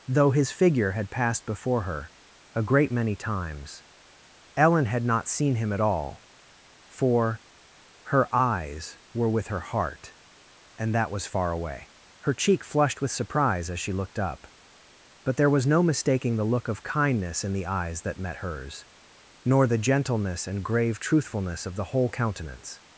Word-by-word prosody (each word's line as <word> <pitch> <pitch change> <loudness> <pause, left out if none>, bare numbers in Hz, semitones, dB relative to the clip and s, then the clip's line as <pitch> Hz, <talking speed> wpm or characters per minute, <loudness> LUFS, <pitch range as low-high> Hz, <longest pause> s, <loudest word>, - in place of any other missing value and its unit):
Though 140 +2 +5
his 140 0 +3
figure 135 - +4
had 105 0 -5
passed 120 -2 0
before 115 +2 -1
her 85 -7 -7 0.4
a 115 - +1
great 140 +4 +4
many 115 -3 0
times 85 -9 -7 0.7
Ellen 160 0 +6
had 120 -1 -1
not 115 -1 +1
seen 145 -3 +1
him 110 -2 -2
at 100 - -2
all; 95 -10 -1 0.6
for 115 -3 +1 0.6
"her - - +3
eyes 75 +1 0 0.2
were 115 -1 +1
with 110 -2 -1
her - - -4
heart, - - -5 0.6
and 110 0 -2
that 115 -3 +1
was 100 -1 -4
far 90 -3 -1
away." 85 -6 -7 0.3
Her 140 - +1
cheek 190 - +3
flushed 150 -2 +1
with 140 -3 -2
surprise 110 - 0
as 90 0 -5
she 100 - -3
looked 95 0 -5
up. - - -4 0.8
But 130 -2 -1
there 145 -1 +5
was 140 -2 +3
no 160 +4 +5
mistaking 130 -6 +2
the 105 -1 0
look 120 +2 0
of 110 -3 -5
kindness 120 - 0
in 100 -2 -3
the 95 -3 -4
eyes 85 -3 -3
that - - -6
met 90 -3 -7
hers, 75 -8 -9 0.6
nor 135 +1 +6
the 120 -2 +2
gentleness 110 -8 0
and 100 0 -5
grave 115 +1 +1
truthfulness 105 - -1
of 95 -1 -8
the 105 -2 -6
whole 130 -2 +2
countenance. 95 - -6
110 Hz, 165 wpm, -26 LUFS, 95-130 Hz, 0.8 s, Ellen